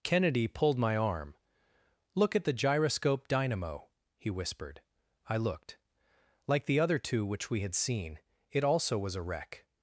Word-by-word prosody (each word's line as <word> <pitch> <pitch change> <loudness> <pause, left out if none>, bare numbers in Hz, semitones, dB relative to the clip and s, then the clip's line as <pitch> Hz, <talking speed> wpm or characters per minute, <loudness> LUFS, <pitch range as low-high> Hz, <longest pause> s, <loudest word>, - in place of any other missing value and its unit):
Kennedy 170 -10 +3
pulled 150 +1 +2
my 110 -2 +2
arm. 85 -10 -2 0.8
"Look 210 +2 +3
at 210 - +3
the 150 - +1
gyroscope 140 +1 +2
dynamo," 110 - -2 0.3
he 110 - -4
whispered. 90 -2 -6 0.5
I 110 - -1
looked. 115 0 -4 0.7
Like 140 -1 +1
the 145 0 +3
other 165 -1 +4
two 115 -6 -1
which 100 +3 -5
we 115 -4 0
had 100 -3 -4
seen, 90 -10 0 0.3
it 140 -1 +1
also 145 -5 +3
was 100 -2 -4
a 90 - -5
wreck. 90 +1 -9
120 Hz, 160 wpm, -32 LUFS, 100-145 Hz, 0.8 s, other